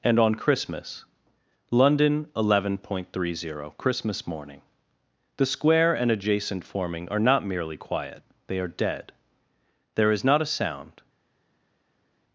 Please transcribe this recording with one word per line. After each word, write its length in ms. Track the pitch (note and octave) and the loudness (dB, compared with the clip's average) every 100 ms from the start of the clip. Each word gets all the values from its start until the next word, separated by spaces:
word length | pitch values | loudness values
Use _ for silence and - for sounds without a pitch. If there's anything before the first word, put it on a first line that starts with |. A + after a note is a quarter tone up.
And 140 | B2 A2+ | 4 4
on 160 | A2 | 4
Christmas: 720 | A2 - C3+ - D#2 - - - _ _ _ _ _ _ | 4 0 0 -2 -8 -10 -16 -20 _ _ _ _ _ _
London, 580 | A#2+ C#3 D3 D3 D3+ E3 | 4 4 4 2 2 -4
eleven 440 | A2+ G#2 G2+ G2 F#2+ | -2 2 2 2 -4
point 340 | - F#2+ F2 | -4 -6 -6
three 220 | F#2+ F2 | -4 -2
zero 400 | E2 E2 D2+ D2+ - | -4 -6 -8 -10 -4
Christmas 480 | B2+ B2 A2 G2 | -2 -2 -4 -6
morning. 380 | - D#2+ C#2+ C#2 _ _ _ _ _ _ _ - | -6 -8 -10 -18 _ _ _ _ _ _ _ -2
The 80 | |
Square 480 | C3 - D#3 D#3+ E3 | -2 0 2 4 2
and 160 | C#3+ A#2+ | 2 0
adjacent 540 | A2 G2+ G#2 - F#2+ | 0 2 0 0 -6
forming 440 | - G2+ F2 E2+ F2 | -6 -6 -4 -4 -4
are 100 | G#2+ | 2
not 260 | A#2 C3+ | 2 2
merely 320 | G2 F#2 D#2+ D#2 | 0 -4 -4 -8
quiet, 460 | - D#2+ C#2 - _ _ - | -6 -6 -6 -12 _ _ -6
they 100 | F#2+ | -4
are 100 | F2+ | -4
dead. 440 | E2+ G#2 C#2+ - _ _ _ _ _ _ _ _ | -2 -2 -2 -12 _ _ _ _ _ _ _ _
There 180 | - G#2+ | 0 2
is 120 | G#2+ | 2
not 180 | B2+ D3 | 2 2
a 60 | D3+ | 0
sound. 560 | - F#2 C#2+ D2 _ _ _ _ _ _ _ _ _ _ _ _ _ _ | -4 -4 -6 -14 _ _ _ _ _ _ _ _ _ _ _ _ _ _